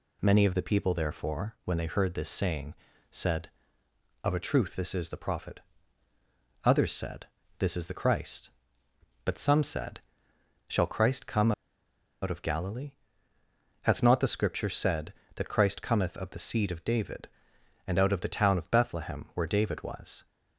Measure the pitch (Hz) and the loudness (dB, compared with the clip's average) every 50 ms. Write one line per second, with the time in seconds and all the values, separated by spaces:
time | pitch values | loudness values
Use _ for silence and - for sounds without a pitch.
0 | _ _ _ _ - 104 98 104 104 98 90 95 87 - 104 101 - 92 87 82 | _ _ _ _ 4 4 6 6 6 4 2 0 0 2 0 2 2 0 0 0
1 | 78 76 73 - - 78 76 73 98 110 - _ _ - 87 82 82 80 - 101 | -2 -2 -4 -4 -4 -4 -4 -4 -6 -6 -8 _ _ -2 -2 0 -2 0 0 0
2 | 98 92 87 87 78 - - - 101 92 82 73 69 73 73 _ _ _ _ _ | 0 0 0 -2 -2 -2 0 0 0 0 -2 -2 -6 -10 -12 _ _ _ _ _
3 | _ _ - - - 90 82 80 80 - _ _ _ _ _ _ _ _ _ _ | _ _ -8 -2 0 0 0 -2 -4 -10 _ _ _ _ _ _ _ _ _ _
4 | _ _ _ _ - 107 - 87 - - - 139 101 - - - 92 - - 92 | _ _ _ _ -4 -2 -2 -2 -2 2 2 2 2 2 -4 -4 -2 -2 -2 -2
5 | 85 - - - - 101 87 80 - - - - _ _ _ _ _ _ _ _ | -4 -4 -6 -6 -4 -6 -6 -4 -6 -12 -16 -16 _ _ _ _ _ _ _ _
6 | _ _ _ _ _ _ _ _ _ _ _ _ - 120 135 151 120 - - - | _ _ _ _ _ _ _ _ _ _ _ _ 2 4 4 4 2 2 0 -2
7 | - - 50 - - _ _ _ _ _ _ _ 98 90 - 87 85 - - - | -2 -6 -10 -12 -16 _ _ _ _ _ _ _ 0 0 0 -2 -4 -6 -8 -2
8 | - 127 117 78 78 - - - - - _ _ _ _ _ _ _ _ _ _ | 0 0 0 2 -2 -4 -6 -6 -8 -10 _ _ _ _ _ _ _ _ _ _
9 | _ _ _ _ _ - - - - - 143 151 147 - - - 117 - - - | _ _ _ _ _ -4 -2 0 2 2 4 2 2 0 -2 -4 -6 -6 -12 -14
10 | _ _ _ _ _ _ _ _ _ _ _ _ _ _ - - 90 - - - | _ _ _ _ _ _ _ _ _ _ _ _ _ _ 0 0 0 0 2 0
11 | 110 120 131 - - - - 110 107 113 104 _ _ _ _ _ _ _ _ _ | 2 2 2 -2 -4 0 0 2 2 2 2 _ _ _ _ _ _ _ _ _
12 | _ _ _ _ 98 90 87 - - 82 78 80 87 95 107 123 143 143 _ _ | _ _ _ _ -6 -6 -6 -4 -2 -2 -2 -2 -4 -4 -6 -8 -10 -12 _ _
13 | _ _ _ _ _ _ _ _ _ _ _ _ _ _ _ _ _ - 107 - | _ _ _ _ _ _ _ _ _ _ _ _ _ _ _ _ _ 0 2 4
14 | - 120 127 127 - 123 - - - 95 - - - 98 - - - 98 85 78 | 6 6 6 6 4 -2 0 0 0 -2 0 -2 -4 0 0 2 2 2 0 -2
15 | 80 90 - _ _ _ - - 92 - - - 104 98 - - - - 120 104 | -4 -8 -14 _ _ _ -6 -6 -6 -2 2 2 2 2 2 -2 0 0 2 2
16 | 95 87 - 95 95 - - - - - - 113 104 90 87 80 _ - 117 117 | 2 0 -2 -8 -10 -8 -2 -2 0 0 2 0 0 0 -4 -4 _ -2 0 0
17 | 101 - - - - - _ _ _ _ _ _ _ _ _ _ _ - 87 92 | -2 -4 -8 -12 -12 -16 _ _ _ _ _ _ _ _ _ _ _ 0 2 4
18 | 95 95 98 90 - 82 - - 107 101 95 90 82 - - 117 120 - - 82 | 4 4 2 0 -2 -6 -2 2 2 2 2 2 0 2 2 2 2 0 -4 -8
19 | 78 - 73 71 - - _ - 85 80 - 101 110 104 80 - - - - - | -6 -6 -8 -10 -10 -8 _ -6 -2 0 0 0 0 0 -4 -6 -6 -10 -10 -10
20 | - - - - - _ _ _ _ _ _ | -10 -10 -10 -10 -12 _ _ _ _ _ _